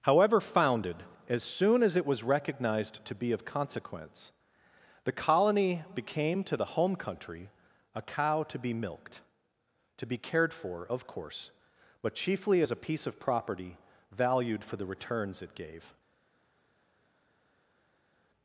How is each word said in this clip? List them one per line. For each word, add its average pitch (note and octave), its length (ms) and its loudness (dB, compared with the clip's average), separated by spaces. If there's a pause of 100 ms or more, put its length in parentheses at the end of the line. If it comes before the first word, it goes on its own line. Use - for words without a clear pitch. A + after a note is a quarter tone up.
However F#3 400 8
founded, A2+ 640 2 (260)
as A#2+ 140 0
soon A#3 400 4
as F#3 120 4
it E3+ 120 2
was B2 160 0
recognized B2 800 0
to - 80 -8
be A#2+ 180 -2
of G#2+ 140 -2
consequence, - 840 -8 (720)
the - 80 0
colony F#3 720 4 (100)
became D#3 520 -2
to - 120 -2
the A2 180 -4
home F3+ 220 0
country F2 540 -10 (440)
a A2+ 80 -8
cow D3+ 420 -2
to D3+ 140 -10
be A#2+ 140 -4
milked; G#2+ 480 -6 (760)
to B2 80 -6
be A#2+ 100 -4
cared E3 380 0
for, F2 340 -8
of B2+ 220 -4
course, - 420 -12 (500)
but A2+ 140 -2
chiefly F#3+ 480 2
as C#3 100 4
a A#2+ 140 -4
piece D#3 220 -4
of B2 120 -6
property F#2 600 -2 (340)
valued B2 540 0
for - 100 -8
the G2 80 -6
returns F#2+ 560 -6
it F2+ 140 -14
gave. E2 400 -14 (2500)